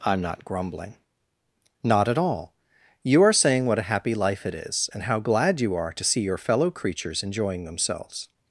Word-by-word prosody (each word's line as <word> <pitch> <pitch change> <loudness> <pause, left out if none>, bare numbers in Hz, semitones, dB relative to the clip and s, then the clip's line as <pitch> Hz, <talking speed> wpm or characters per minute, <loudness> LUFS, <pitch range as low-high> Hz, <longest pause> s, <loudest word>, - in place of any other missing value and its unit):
"I'm 95 -2 +1
not 85 -2 -7
grumbling." 90 -1 -8 0.9
"Not 105 -3 +4
at 120 - +1
all, 175 +1 -2 0.5
you 135 +6 +6
are 215 +2 +8
saying 135 -11 +5
what 110 -2 +2
a - - -3
happy 110 +1 -2
life 100 -3 -2
it - - -4
is, - - -2
and 100 - -10
how 110 +1 0
glad 125 - +2
you 105 -6 0
are 85 -1 -4
to - - -9
see 120 - +3
your 95 -3 -2
fellow 165 +5 +1
creatures 85 - -5
enjoying 100 -3 -4
themselves." 85 +1 -4
105 Hz, 190 wpm, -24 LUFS, 95-125 Hz, 0.9 s, are